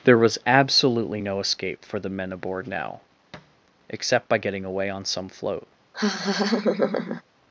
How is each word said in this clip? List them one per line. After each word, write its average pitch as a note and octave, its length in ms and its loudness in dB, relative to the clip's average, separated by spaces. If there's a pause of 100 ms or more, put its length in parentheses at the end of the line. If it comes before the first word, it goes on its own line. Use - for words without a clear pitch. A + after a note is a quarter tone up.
There B2 140 10
was A#2 280 4
absolutely B2 760 4
no G2 200 -2
escape - 440 -4
for - 160 -6
the F#2+ 120 -6
men F#2+ 200 -6
aboard F#2 380 -6
now, C2+ 320 -8 (880)
except - 400 -2
by A2+ 100 2
getting G2 260 -4
away F#2+ 260 -4
on F#2+ 140 -8
some F#2+ 240 -6
float. F#2+ 400 -8 (1800)